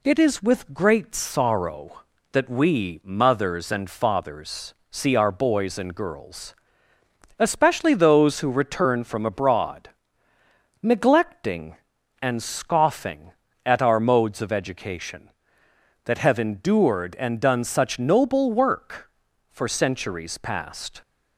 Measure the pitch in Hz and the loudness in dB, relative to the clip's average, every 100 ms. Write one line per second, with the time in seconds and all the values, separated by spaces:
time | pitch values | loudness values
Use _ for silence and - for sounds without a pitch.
0 | 277 302 311 - 208 247 - 139 196 220 | 2 4 2 2 0 0 -2 0 2 2
1 | 160 - - - 123 104 87 73 71 - | 0 -10 -4 0 2 2 -2 -6 -16 -20
2 | _ _ _ 139 127 123 165 139 92 80 | _ _ _ -2 -2 0 2 2 -2 -8
3 | 95 98 127 113 98 85 - 104 98 - | -8 2 4 4 0 -4 -6 -6 -6 -2
4 | 117 95 82 76 78 - - _ _ - | 0 0 -4 -14 -14 -14 -14 _ _ -4
5 | 143 123 104 92 131 104 95 95 90 85 | 0 2 2 0 -2 0 -4 -6 -10 -8
6 | 87 73 - - - _ _ _ _ _ | -10 -10 -16 -16 -18 _ _ _ _ _
7 | _ _ _ - 220 - 311 - 330 247 | _ _ _ -2 -2 4 2 4 0 4
8 | 165 151 151 - 147 127 143 - 175 123 | 6 8 6 2 -2 -2 -4 -2 0 0
9 | 120 110 110 98 135 110 80 71 - _ | -4 -4 -4 0 2 2 -2 -8 -20 _
10 | _ _ _ _ _ _ _ _ 220 233 | _ _ _ _ _ _ _ _ -2 2
11 | 240 302 349 _ 107 85 80 - _ _ | 4 4 2 _ -6 -6 -10 -18 _ _
12 | _ _ 127 117 - - - 165 156 - | _ _ -4 -4 -6 -12 -2 2 2 0
13 | 95 76 80 _ _ _ 123 120 127 110 | -10 -12 -18 _ _ _ 0 2 4 4
14 | 113 123 110 101 101 104 92 90 107 87 | 4 4 2 -4 -4 -4 -4 -12 -12 -10
15 | - 80 - _ _ _ _ _ _ _ | -12 -16 -20 _ _ _ _ _ _ _
16 | - 117 151 117 110 101 180 214 165 95 | -4 2 2 2 -2 -2 0 2 2 0
17 | 90 - 123 117 135 123 120 - 131 - | -6 -6 -6 0 0 0 -2 -2 -2 -2
18 | 123 208 262 269 269 214 262 - _ - | 2 2 2 0 0 0 0 -2 _ -20
19 | - _ _ _ _ - 120 - 139 127 | -20 _ _ _ _ -8 -6 0 -2 -2
20 | - 87 82 - - 95 76 - - - | -6 -8 -10 -12 -6 -6 -8 -14 -14 -16
21 | _ _ _ | _ _ _